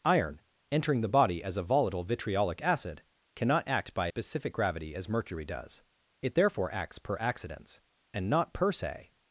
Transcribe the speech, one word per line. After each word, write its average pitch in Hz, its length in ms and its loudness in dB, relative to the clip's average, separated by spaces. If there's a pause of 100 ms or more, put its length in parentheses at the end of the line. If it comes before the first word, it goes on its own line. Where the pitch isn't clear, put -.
Iron, 95 360 4 (300)
entering 143 300 2
the 110 80 0
body 104 340 4
as 95 140 -4
a 95 60 0
volatile 95 400 2
vitriolic 98 580 0
acid, 147 400 -2 (340)
cannot 135 320 2
act 123 260 -2
by 90 140 0
specific - 480 -2
gravity 80 420 -2
as 90 140 -6
mercury 101 360 -4
does; - 380 -8 (380)
it 131 140 -4
therefore 131 380 2
acts 92 260 -6
per - 200 -4
accidens, 95 640 -6 (320)
and 95 160 -2
not 160 240 0
per 196 200 2
se. - 400 -6 (180)